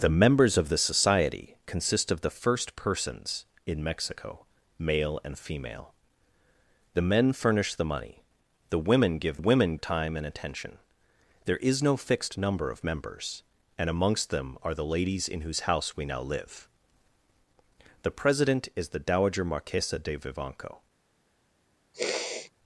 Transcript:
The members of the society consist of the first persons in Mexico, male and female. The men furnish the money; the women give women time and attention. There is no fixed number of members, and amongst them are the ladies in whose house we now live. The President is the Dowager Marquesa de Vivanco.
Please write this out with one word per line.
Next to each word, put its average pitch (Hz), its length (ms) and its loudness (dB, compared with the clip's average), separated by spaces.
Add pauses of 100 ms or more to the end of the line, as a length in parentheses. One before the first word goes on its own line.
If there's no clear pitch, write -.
The 82 80 4
members 117 480 6
of 80 120 2
the 78 100 2
society 80 760 2 (100)
consist - 420 -2
of 87 120 0
the - 100 -2
first - 440 -2
persons - 720 -6 (220)
in 78 160 -2
Mexico, - 640 -6 (340)
male 78 440 0
and 73 140 -10
female. 64 560 -10 (1000)
The 87 80 4
men 113 300 4
furnish 107 420 2
the 82 100 0
money; 65 380 -6 (460)
the 87 80 0
women 92 400 4
give 76 220 -4
women 95 400 4
time 80 400 -2
and 76 80 -4
attention. - 540 -10 (680)
There - 140 0
is 131 240 2
no 143 160 4
fixed - 400 -2
number 92 320 0
of 57 120 -10
members, 73 600 -6 (360)
and 82 120 0
amongst 92 400 2
them 67 320 -4
are 82 120 -4
the 76 160 -4
ladies 90 380 0
in 82 140 -6
whose 80 260 -4
house 82 260 0
we 73 120 -6
now 64 160 -6
live. 65 480 -8 (1300)
The - 140 -2
President 139 580 2
is 87 140 -4
the 78 120 -4
Dowager 92 440 2
Marquesa 82 540 -2
de 76 180 -4
Vivanco. 69 680 -10 (1800)